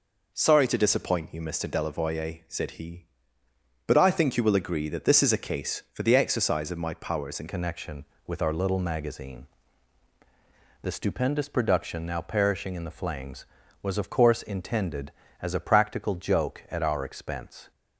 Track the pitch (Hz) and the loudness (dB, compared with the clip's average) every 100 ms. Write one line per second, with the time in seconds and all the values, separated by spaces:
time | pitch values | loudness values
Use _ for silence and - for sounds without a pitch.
0 | _ _ _ - - 151 131 110 101 107 | _ _ _ -2 4 6 4 4 2 2
1 | - 90 80 82 80 - 80 80 78 80 | 0 -2 -2 -6 -6 -4 -2 -2 -2 -2
2 | 80 80 80 82 _ - 78 - 82 85 | -2 -2 -4 -8 _ -6 -6 -6 -10 -12
3 | _ _ _ _ _ _ _ _ - 143 | _ _ _ _ _ _ _ _ 2 6
4 | 185 180 151 123 110 98 90 80 76 82 | 6 4 2 2 2 2 0 -4 -2 0
5 | - 143 127 107 - 76 71 - _ - | 4 4 4 0 -2 -4 -4 -10 _ -4
6 | 104 127 131 - - 76 76 85 82 82 | 4 4 2 -2 0 -2 -2 -4 -4 -6
7 | - 80 71 - 80 92 87 78 - 73 | -4 -4 -4 -8 -6 -4 -4 -6 -10 -10
8 | - _ - 85 80 80 95 95 87 80 | -12 _ -8 -2 0 2 0 0 0 -2
9 | 76 69 67 62 71 _ _ _ _ _ | -6 -8 -10 -12 -16 _ _ _ _ _
10 | _ _ _ _ _ _ _ _ - - | _ _ _ _ _ _ _ _ -6 -2
11 | 104 - 127 147 139 - 110 90 - 85 | -2 0 0 0 0 0 4 2 2 -6
12 | 82 87 - 104 101 98 95 90 82 - | -4 -4 -2 2 2 2 -4 -6 -6 -4
13 | 87 73 67 65 - _ _ _ 98 95 | -4 -4 -8 -12 -16 _ _ _ -2 -2
14 | 95 - 120 117 - 98 - 113 92 71 | -2 6 6 6 -2 -6 -2 -2 0 -4
15 | 71 _ _ _ 90 85 - 107 107 - | -8 _ _ _ -4 -4 6 6 6 -2
16 | - 90 - 90 73 - - 82 78 73 | -4 -4 2 2 2 -6 -8 -2 0 0
17 | 67 - - 69 57 - - _ _ | -4 -8 -8 -8 -8 -18 -20 _ _